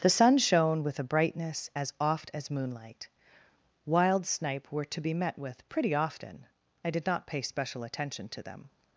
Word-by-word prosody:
The 185 - +6
sun 235 +9 +8
shone 160 -9 +5
with 150 -2 -3
a 140 - -2
brightness 160 +3 0
as 140 -1 -3
oft 155 +1 0
as 150 -1 -8
moonlight. 125 -5 -7 0.8
Wild 180 +3 +3
snipe 140 -6 -2
were 150 0 -2
to 160 +3 -6
be 160 +1 -2
met 170 -2 -2
with 125 -3 -11
pretty 315 - 0
often; 150 -1 -3 0.4
I 170 - -1
did 170 +2 -3
not 175 -2 0
pay 145 -4 -4
special 130 0 -4
attention 140 +3 -6
to - - -10
them. - - -15
155 Hz, 180 wpm, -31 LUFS, 140-170 Hz, 0.8 s, sun